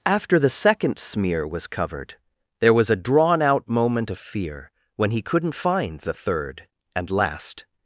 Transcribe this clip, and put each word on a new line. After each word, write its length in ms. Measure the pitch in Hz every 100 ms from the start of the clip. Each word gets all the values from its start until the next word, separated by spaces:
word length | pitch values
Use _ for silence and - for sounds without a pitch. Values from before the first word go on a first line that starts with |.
After 340 | - 202 - 170
the 100 | 139
second 480 | - 208 214 151 -
smear 500 | - 107 92 82 78
was 200 | 82 -
covered 480 | - 85 71 67 - _ _ _ _
there 120 | 113
was 180 | 113 110
a 40 |
drawn 460 | 101 101 143 160 170
out 260 | 147 139 -
moment 440 | 117 120 120 107
of 80 | 92
fear 520 | - 107 82 73 69 _ _
when 140 | - 104
he 120 | 117
couldn't 300 | - 170 165
find 460 | - 180 190 104 76
the 140 | 82
third 540 | - - 82 69 67 - _ _
and 140 | 92 90
last. 560 | 95 92 73 - - - _